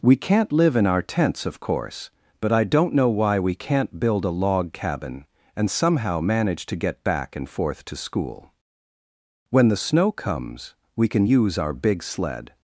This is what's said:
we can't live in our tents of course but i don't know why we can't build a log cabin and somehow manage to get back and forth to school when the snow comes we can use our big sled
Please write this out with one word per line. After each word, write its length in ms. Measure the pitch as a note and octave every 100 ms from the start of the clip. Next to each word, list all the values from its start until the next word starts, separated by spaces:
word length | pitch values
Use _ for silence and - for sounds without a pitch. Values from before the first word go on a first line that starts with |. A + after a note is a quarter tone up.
we 140 | A#2+
can't 360 | C3 - G#3 G#3+
live 240 | D3+ E3
in 120 | A#2+ G2
our 160 | F#2
tents 420 | - - D#3+ -
of 140 | F2 -
course 500 | - D2+ G#1+ - - _ _ _
but 140 | G#2+
i 100 | A2+
don't 300 | G#2 D3 F3
know 160 | C#3+ B2+
why 280 | G#2 G#2+ G#2
we 160 | F#2
can't 480 | F2+ - C#3 B2+ E2
build 260 | A#2 G#2
a 120 | F2+ F2
log 340 | F#2+ F#2+ F2
cabin 540 | - F#2+ C#2+ C2 C2 C#2+ _ _
and 160 | - G#2+
somehow 500 | - E3 D#3 A2 E2
manage 460 | F2+ A2 G#2+ F2 -
to 80 |
get 280 | F2+ F2+ -
back 320 | - D#2+ C2
and 140 | D2 C#2
forth 340 | - E2 C#2
to 100 | -
school 580 | C#2+ - G2+ C2+ G#1 - _ _ _ _ _ _ _ _ _ _
when 200 | B2+ A#2+
the 80 | G#2
snow 340 | - D#3+ G3+
comes 640 | - - D2+ A#1+ A#1 - _ _
we 120 | - A2+
can 180 | G#2+
use 340 | G2+ C3 G#2+ E2+
our 140 | D2+
big 320 | C2+ G#2+ F#2
sled 480 | - - E2 A#1+ A#1 _